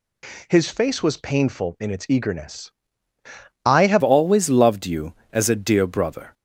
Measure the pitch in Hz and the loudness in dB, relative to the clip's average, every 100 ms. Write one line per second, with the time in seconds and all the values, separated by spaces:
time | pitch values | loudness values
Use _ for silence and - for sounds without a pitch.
0 | _ _ - - - 175 151 - 254 - | _ _ -20 -20 0 0 0 -4 -4 -2
1 | 160 - - 139 135 - 90 - 107 95 | -4 -4 -6 -2 -2 -2 -8 -6 -8 -8
2 | - 131 117 82 76 - - _ _ _ | -2 -2 -2 -8 -12 -18 -20 _ _ _
3 | _ _ - - - _ 123 143 190 202 | _ _ -20 -20 -20 _ 2 4 4 2
4 | 131 139 165 208 160 127 117 101 92 80 | 4 4 4 0 2 4 4 2 -8 -8
5 | 78 _ _ - 110 107 98 101 95 95 | -8 _ _ -4 -2 -4 0 0 0 -2
6 | 82 - - _ | -6 -6 -20 _